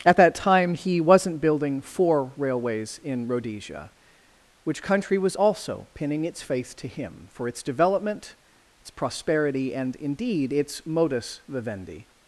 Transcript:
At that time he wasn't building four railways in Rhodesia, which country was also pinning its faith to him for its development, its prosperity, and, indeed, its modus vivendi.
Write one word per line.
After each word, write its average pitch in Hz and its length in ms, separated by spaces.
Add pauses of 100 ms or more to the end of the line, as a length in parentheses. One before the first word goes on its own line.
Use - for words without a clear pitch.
At 175 140
that 170 200
time 185 400
he 175 260
wasn't 175 400
building 143 400
four 151 560
railways 120 680
in 127 240
Rhodesia, 107 640 (720)
which 156 180
country 196 380
was 185 160
also 175 640
pinning 151 300
its - 180
faith 127 340
to - 120
him 98 440
for 120 160
its 120 140
development, 185 760 (440)
its - 100
prosperity, 135 840
and, 131 220
indeed, 147 560
its 143 320
modus 156 640
vivendi. 104 600 (200)